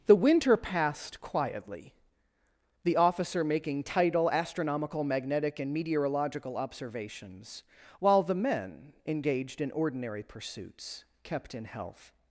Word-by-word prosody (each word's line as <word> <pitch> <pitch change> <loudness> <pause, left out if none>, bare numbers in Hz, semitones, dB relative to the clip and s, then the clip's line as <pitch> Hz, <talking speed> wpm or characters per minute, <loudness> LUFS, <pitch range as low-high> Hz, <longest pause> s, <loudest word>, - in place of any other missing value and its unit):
The 210 - +12
winter 270 0 +6
passed 155 -7 -3
quietly, - - -5 0.9
the 170 -1 +2
officer 175 0 +3
making 150 -2 -2
tidal, 170 0 +2
astronomical, 150 -2 -2
magnetic, 145 +2 -1
and 140 0 -4
meteorological 145 -4 -2
observations, 110 -5 -9 0.4
while 195 0 +6
the 190 0 -1
men, 145 - -3
engaged 145 -3 -2
in 145 - -2
ordinary 125 -9 -3
pursuits, - - -12 0.2
kept - - -8
in - - -9
health. - - -12
150 Hz, 110 wpm, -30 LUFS, 135-170 Hz, 0.9 s, The